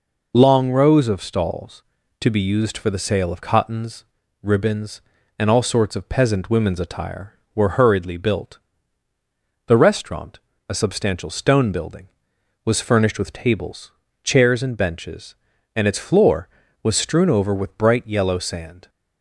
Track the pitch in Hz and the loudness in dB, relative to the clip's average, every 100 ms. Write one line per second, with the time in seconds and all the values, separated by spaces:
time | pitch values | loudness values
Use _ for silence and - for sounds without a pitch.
0 | _ _ _ 117 135 135 131 131 147 156 | _ _ _ 4 6 6 2 2 4 4
1 | 117 95 - 95 82 - - - _ _ | 2 -4 -4 -4 -4 -6 -14 -20 _ _
2 | _ _ 123 104 95 104 110 - 110 95 | _ _ -2 0 -2 -2 -4 -4 -6 -4
3 | - 98 90 90 - 110 - 113 113 - | -4 -2 -2 -6 0 0 0 -8 -10 -14
4 | _ _ _ _ 98 101 107 107 107 - | _ _ _ _ -2 0 0 -4 -8 -14
5 | _ _ _ - 107 123 120 120 104 101 | _ _ _ -2 2 2 2 0 0 -4
6 | - - 127 101 90 113 104 90 87 - | -4 0 0 0 0 0 0 -2 -6 -8
7 | 87 90 104 _ _ - 101 - 123 98 | -10 -12 -16 _ _ 0 0 4 4 2
8 | 90 87 104 95 - - _ _ _ _ | -2 -6 -4 -4 -6 -20 _ _ _ _
9 | _ _ _ _ _ _ - 117 175 208 | _ _ _ _ _ _ 2 4 4 2
10 | - 78 78 - _ _ - 101 101 - | -10 -12 -12 -20 _ _ -10 -4 -4 -2
11 | 107 90 80 - - 139 117 87 80 - | -4 -4 -8 -4 2 2 2 -4 -8 -14
12 | 92 _ _ _ _ _ - 107 - 117 | -20 _ _ _ _ _ -4 -4 2 2
13 | 110 - 98 - 127 98 87 - - _ | 2 0 -8 -4 -2 -2 -4 -14 -20 _
14 | _ _ - 135 123 123 131 113 92 85 | _ _ 0 4 4 2 -4 -2 -2 -2
15 | - 85 - _ _ _ _ 110 104 - | -12 -14 -18 _ _ _ _ -2 0 -2
16 | - 185 190 80 - _ _ _ 113 - | 0 4 4 2 -6 _ _ _ -4 -2
17 | - 156 185 110 98 98 98 - 110 120 | -2 0 2 2 0 -4 -6 0 2 2
18 | 110 104 92 90 - 90 80 92 _ _ | -2 -2 -2 -2 -6 -10 -14 -20 _ _
19 | _ _ | _ _